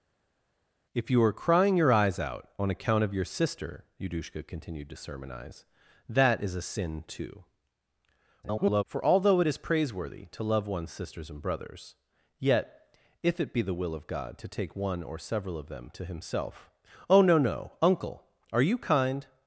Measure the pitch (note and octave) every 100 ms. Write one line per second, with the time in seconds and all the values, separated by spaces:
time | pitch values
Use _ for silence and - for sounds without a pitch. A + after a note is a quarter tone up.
0 | _ _ _ _ _ _ _ _ _ B2
1 | - B2 A2+ G2+ - E3+ G3 F#3 D3+ A2
2 | G2+ F2+ D2 A1 - - G2 F#2 - A2
3 | G#2+ G2 F2+ - E3 - D#2 - _ _
4 | F#2 E2 D2+ D#2 D2 F2 D#2+ D#2 C#2+ C#2+
5 | - C#2 C2+ B1 C2 - _ _ _ _
6 | - A#2 C3 A#2 G2+ F2+ - - E2+ D#2
7 | - - C2+ - - _ _ _ _ _
8 | _ _ _ _ - G#2+ G3 C#3+ - C#3+
9 | D3 F#3+ G3 F3+ D#3+ C3+ - D#3+ C#3+ G2
10 | D2 G1+ - - A2 A2 G2+ F#2 E2 -
11 | E2+ - D#2 D2 F2+ E2 G1+ - - _
12 | _ _ _ _ C3+ A#2 - - _ _
13 | _ _ E3+ E3+ C3 A#2+ F#2+ F2+ F2 D#2
14 | - D#2 A#1+ - F#2 - F2+ G2 G2 F2
15 | B1+ D#2+ - A2 F#2+ E2 D2+ C2 B1 -
16 | F2+ E2 - G#2 A1+ - - _ _ -
17 | - G3 F#3 E3 B2 C2+ G1+ _ F3 F#3+
18 | D#2 - _ _ _ A#2 D3+ A#3 - D3
19 | C3 C3+ - _